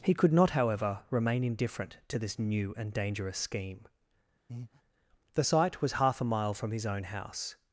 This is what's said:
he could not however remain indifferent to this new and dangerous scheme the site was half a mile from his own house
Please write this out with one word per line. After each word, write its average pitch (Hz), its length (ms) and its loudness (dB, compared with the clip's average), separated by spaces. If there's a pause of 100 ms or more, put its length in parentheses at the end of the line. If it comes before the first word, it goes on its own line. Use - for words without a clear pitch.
he 185 100 4
could 170 200 6
not 175 180 6
however 107 580 0
remain 120 340 2
indifferent 117 540 -2 (100)
to - 100 -4
this 107 220 -4
new 107 360 0
and 107 160 -6
dangerous 101 460 -4
scheme 95 500 -8 (1500)
the 147 100 2
site 165 380 2
was 135 140 0
half 131 260 2
a 131 40 0
mile 107 300 0
from 110 160 -6
his 110 160 -4
own 98 180 -4
house - 520 -10 (160)